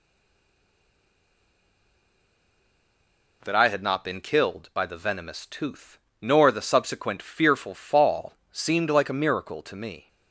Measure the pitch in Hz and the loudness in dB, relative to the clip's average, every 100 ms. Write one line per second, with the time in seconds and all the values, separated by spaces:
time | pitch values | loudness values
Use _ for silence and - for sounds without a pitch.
0 | _ _ _ _ _ _ _ _ _ _ | _ _ _ _ _ _ _ _ _ _
1 | _ _ _ _ _ _ _ _ _ _ | _ _ _ _ _ _ _ _ _ _
2 | _ _ _ _ _ _ _ _ _ _ | _ _ _ _ _ _ _ _ _ _
3 | _ _ _ _ - 104 117 98 101 95 | _ _ _ _ -2 4 4 2 -2 -4
4 | 92 92 - 151 110 90 - - 92 85 | -4 -10 -2 2 2 -2 -8 -6 -6 -4
5 | 101 95 82 78 - - 147 - - _ | -4 -4 -8 -14 -16 -8 -8 -8 -20 _
6 | _ _ 110 147 143 107 - 131 - - | _ _ 2 6 6 4 0 0 0 -8
7 | 117 92 - - 156 139 104 92 - 147 | -6 -8 -12 0 2 2 -4 -14 0 4
8 | 139 82 - _ _ - - 165 160 147 | 4 0 -8 _ _ -8 -2 0 2 2
9 | 139 135 151 110 - 80 - 95 110 80 | 2 -2 0 -2 -4 -12 -12 -12 -12 -14
10 | _ _ _ | _ _ _